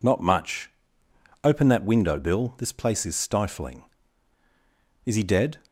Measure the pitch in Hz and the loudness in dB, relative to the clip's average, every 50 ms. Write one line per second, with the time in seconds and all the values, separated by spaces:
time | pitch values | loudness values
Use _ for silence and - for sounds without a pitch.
0 | 117 123 127 - 85 87 95 85 - - - - - - _ _ _ _ _ _ | 4 2 0 2 2 2 2 2 0 -8 -12 -12 -12 -18 _ _ _ _ _ _
1 | _ _ _ _ _ _ _ _ - 147 147 - 147 135 123 110 - 101 113 117 | _ _ _ _ _ _ _ _ 2 2 2 4 4 4 4 4 2 2 2 2
2 | 98 85 76 71 67 85 90 107 123 123 127 - 120 - - - - 117 107 - | 2 2 -2 -2 0 0 0 0 -2 -6 -6 -8 -10 -8 -8 -4 -2 -2 -2 -2
3 | - 85 82 - - - - 104 104 95 - - 80 64 67 65 - _ _ _ | -4 -6 -6 -6 -4 -2 -2 -2 -2 -2 -6 -10 -10 -12 -12 -16 -20 _ _ _
4 | _ _ _ _ _ _ _ _ _ _ _ _ _ _ _ _ _ _ _ _ | _ _ _ _ _ _ _ _ _ _ _ _ _ _ _ _ _ _ _ _
5 | _ 127 107 110 101 90 101 92 117 151 151 - _ _ | _ -2 -2 -2 0 2 2 2 2 0 -4 -12 _ _